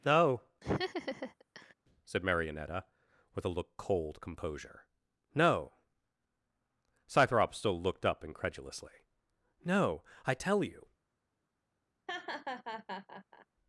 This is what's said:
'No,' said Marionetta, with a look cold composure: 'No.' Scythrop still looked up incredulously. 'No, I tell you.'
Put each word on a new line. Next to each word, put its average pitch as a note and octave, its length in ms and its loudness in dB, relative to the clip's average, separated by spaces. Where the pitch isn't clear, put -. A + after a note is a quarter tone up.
'No,' C#3+ 380 4
said F#2 200 -4
Marionetta, D#2+ 600 -2
with F#2+ 100 -6
a F2+ 100 -2
look E2+ 220 -6
cold D#2+ 460 -2
composure: - 640 -10
'No.' C#3+ 380 2
Scythrop A#2+ 480 4
still F#2 260 0
looked F2+ 260 0
up F2 180 0
incredulously. - 800 -8
'No, D#3+ 420 2
I C3 80 2
tell F#3 320 0
you.' - 240 -10